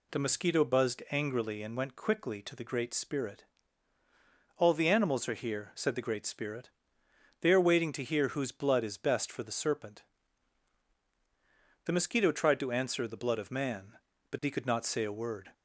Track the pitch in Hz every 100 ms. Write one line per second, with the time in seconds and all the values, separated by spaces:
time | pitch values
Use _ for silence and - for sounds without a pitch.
0 | _ 147 139 - 175 160 139 131 131 -
1 | - 143 147 127 110 107 107 117 139 -
2 | - 214 135 104 - 127 113 123 120 -
3 | - 147 110 107 _ _ _ _ _ _
4 | _ _ _ _ _ - 175 156 160 214
5 | 196 131 - 113 117 104 107 - 143 123
6 | 117 107 - - 107 110 - _ _ _
7 | _ _ _ _ 165 190 175 170 160 143
8 | 127 151 135 151 131 - 139 127 110 104
9 | 147 120 - - 107 - 156 143 107 104
10 | _ _ _ _ _ _ _ _ _ _
11 | _ _ _ _ _ _ _ _ - 175
12 | - 233 190 147 156 135 135 120 131 -
13 | 117 107 123 113 101 131 139 101 101 -
14 | _ _ _ 139 143 135 123 117 - 123
15 | 107 104 117 104 98 _